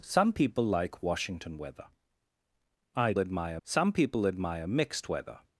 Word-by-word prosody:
Some 200 +5 +4
people 130 - +2
like 90 -5 -1
Washington 85 -2 -3
weather. 75 - -12 1.1
I 120 -4 +3
admire. 85 -4 -2
Some 175 +6 +3
people 120 - +2
admire 85 -3 -2
mixed 145 +9 -1
weather. - - -5
95 Hz, 130 wpm, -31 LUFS, 85-130 Hz, 1.1 s, Some